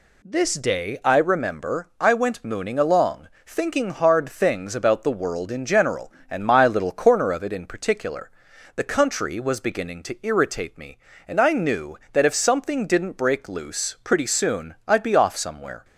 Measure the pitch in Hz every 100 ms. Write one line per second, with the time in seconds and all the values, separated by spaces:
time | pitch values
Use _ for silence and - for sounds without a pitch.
0 | _ _ 190 294 349 151 123 92 87 131
1 | 135 135 160 185 107 80 82 143 175 _
2 | 202 233 247 226 113 107 95 131 151 180
3 | 120 65 78 _ - - 330 294 220 156
4 | 165 165 143 - 185 104 98 113 110 110
5 | 147 104 92 87 92 127 127 208 156 73
6 | 60 _ - 95 104 127 127 107 92 -
7 | 226 233 113 85 101 98 85 - - 214
8 | 95 69 - _ _ - - - - -
9 | 285 - 80 92 131 123 117 95 87 87
10 | 85 123 214 214 139 - 85 - 71 -
11 | _ - - 180 254 247 160 98 73 78
12 | _ 143 143 - - 269 262 285 196 175
13 | 185 - 127 135 - 90 73 - - -
14 | - 175 120 - 180 101 80 - - 220
15 | 226 180 98 - - 76 71 60 _